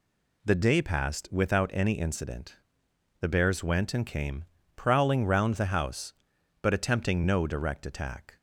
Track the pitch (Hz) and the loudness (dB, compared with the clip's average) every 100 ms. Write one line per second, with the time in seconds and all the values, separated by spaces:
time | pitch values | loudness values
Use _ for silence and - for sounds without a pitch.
0 | _ _ _ _ 104 92 110 160 165 78 | _ _ _ _ 0 4 4 2 0 -2
1 | 69 - - 92 95 98 95 92 101 110 | -2 -6 -6 -2 2 2 0 0 0 0
2 | 82 - 73 62 - - _ _ _ _ | -4 -4 -8 -10 -14 -20 _ _ _ _
3 | _ _ 90 90 90 92 82 87 104 123 | _ _ 0 4 4 2 0 0 0 -4
4 | 113 78 71 69 85 _ _ - 120 131 | -4 -4 -4 -6 -12 _ _ -4 2 2
5 | 139 135 98 95 110 107 98 95 69 - | 4 2 2 2 2 0 0 0 -2 -6
6 | - _ _ _ _ _ 107 98 - 120 | -14 _ _ _ _ _ 0 0 0 -2
7 | - 90 87 98 80 76 78 71 67 - | 0 2 2 2 0 -2 -4 -4 -10 -8
8 | 67 64 - _ | -8 -10 -18 _